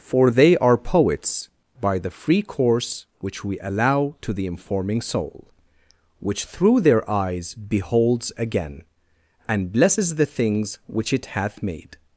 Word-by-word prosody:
For 130 0 +4
they 145 +8 +7
are 125 -1 +5
poets - - 0 0.3
by 100 -1 +1
the 95 0 -6
free 160 - +1
course 120 - -1
which 95 +1 -8
we 100 -1 -5
allow 135 +9 +1
to 110 - -5
the 95 -1 -5
informing 95 +5 -4
soul, - - -6 0.7
which 100 +1 -4
through 215 +8 +3
their 110 - +4
eyes 90 -4 -3
beholds 115 +3 0
again 90 -10 -4 0.6
and 95 -5 -2
blesses 180 - +3
the 150 -1 +3
things 105 -5 -2
which 110 +2 -4
it 135 - -1
hath 100 +1 -5
made. 90 -8 -8
110 Hz, 145 wpm, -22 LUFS, 95-130 Hz, 0.7 s, they